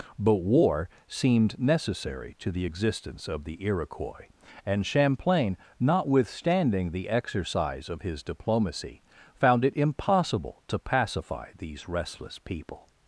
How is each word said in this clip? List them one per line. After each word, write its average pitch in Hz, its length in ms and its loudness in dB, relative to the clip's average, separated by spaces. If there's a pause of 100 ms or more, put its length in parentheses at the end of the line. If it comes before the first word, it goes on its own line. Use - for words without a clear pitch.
(180)
But 107 160 6
war 95 540 2 (180)
seemed 117 520 4
necessary 92 800 -2
to - 120 -4
the 90 140 -2
existence 90 640 -4
of 78 180 -6
the 80 180 -8
Iroquois, 80 640 -4 (380)
and 101 200 0
Champlain, 143 720 2 (220)
notwithstanding 135 1120 2
the 92 180 -6
exercise 85 800 -2
of 82 120 -8
his 82 220 -6
diplomacy, - 800 -2 (340)
found 123 280 4
it 135 140 2
impossible 107 920 0
to 104 120 -2
pacify 78 800 -2
these 78 300 -10
restless - 520 -6
people. - 500 -10 (200)